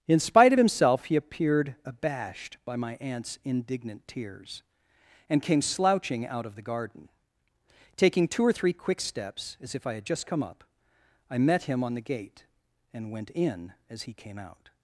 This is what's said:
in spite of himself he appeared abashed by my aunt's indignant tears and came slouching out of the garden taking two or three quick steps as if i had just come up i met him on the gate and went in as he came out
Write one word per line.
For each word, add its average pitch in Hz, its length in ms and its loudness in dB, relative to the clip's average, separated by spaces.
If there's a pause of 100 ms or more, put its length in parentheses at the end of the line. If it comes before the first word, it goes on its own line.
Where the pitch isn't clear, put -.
in 160 120 6
spite 240 320 8
of 254 80 6
himself 151 480 4
he 160 100 0
appeared 151 600 0 (100)
abashed 123 800 -8
by 123 100 -8
my 120 260 -6
aunt's 123 420 -10
indignant 120 640 -6
tears 98 560 -12 (680)
and 147 140 0
came 151 180 2
slouching 185 640 0
out 120 200 -8
of 104 100 -14
the 107 60 -16
garden 113 480 -10 (880)
taking 180 300 4
two - 180 0
or 233 80 6
three 180 200 0
quick - 280 -4
steps - 600 -10
as 127 140 -12
if 131 100 -8
i 120 100 -4
had 104 120 -12
just - 220 -6
come 156 160 -4
up 90 200 -12 (680)
i 123 100 -4
met 160 240 2
him 127 200 -2
on 120 120 -4
the 120 60 -6
gate 110 440 -8 (480)
and 110 180 -10
went 110 200 -10
in 98 420 -4 (160)
as 113 140 -14
he - 120 -12
came 101 240 -18
out 92 340 -16 (140)